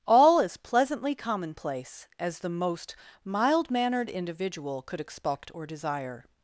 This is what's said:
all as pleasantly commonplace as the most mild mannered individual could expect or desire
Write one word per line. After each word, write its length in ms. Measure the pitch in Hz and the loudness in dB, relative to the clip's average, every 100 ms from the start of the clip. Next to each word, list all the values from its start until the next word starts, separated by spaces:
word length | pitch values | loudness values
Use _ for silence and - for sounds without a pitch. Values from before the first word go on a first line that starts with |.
| - | 6
all 320 | 233 302 339 | 8 10 8
as 180 | 190 - | 2 -4
pleasantly 560 | - 240 262 302 277 | 0 2 2 -2 -4
commonplace 920 | 285 226 208 165 160 151 131 131 - - - | -4 -4 -4 -6 -6 -6 -6 -10 -18 -20 -6
as 220 | 175 160 | -6 -4
the 100 | 180 | -6
most 460 | 170 180 170 - - - - | -2 -2 -4 -10 -18 -20 -16
mild 460 | 190 202 247 320 - | -6 0 2 2 2
mannered 400 | 247 247 247 240 | 0 0 -2 -4
individual 720 | 185 175 165 190 170 143 135 | -6 -6 -4 -6 -6 -6 -8
could 180 | - 170 | -6 -8
expect 520 | 147 - 156 139 - | -8 -6 -4 -4 -8
or 140 | 165 151 | -12 -10
desire 580 | 156 156 143 131 120 - _ | -6 -4 -4 -6 -10 -18 _